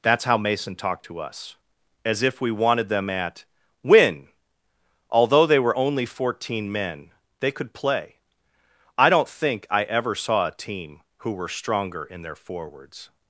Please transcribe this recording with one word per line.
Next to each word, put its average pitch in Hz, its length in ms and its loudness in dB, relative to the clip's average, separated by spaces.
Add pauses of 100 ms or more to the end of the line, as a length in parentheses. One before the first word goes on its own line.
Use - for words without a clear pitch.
That's 117 220 2
how 120 140 2
Mason 104 380 -4
talked 92 300 -6
to 85 140 -12
us, - 360 -14 (500)
as 110 180 -2
if 127 180 -2
we 120 100 0
wanted 113 380 0
them 98 200 -2
at 92 360 -6 (380)
win! 127 460 4 (840)
Although 120 360 6
they 151 120 6
were 117 180 2
only 131 320 -2
fourteen 113 640 -6
'men, 87 420 -6 (280)
they 135 120 -2
could 135 220 -10
play. 135 420 -4 (840)
I 139 120 8
don't 165 180 4
think 127 420 -4
I 104 140 2
ever 117 300 -2
saw 101 320 0
a 80 60 -4
team 80 480 -12 (180)
who 117 140 -6
were 90 160 -6
stronger 95 560 -4
in 87 180 -16
their 80 140 -12
forwards. 73 760 -14 (200)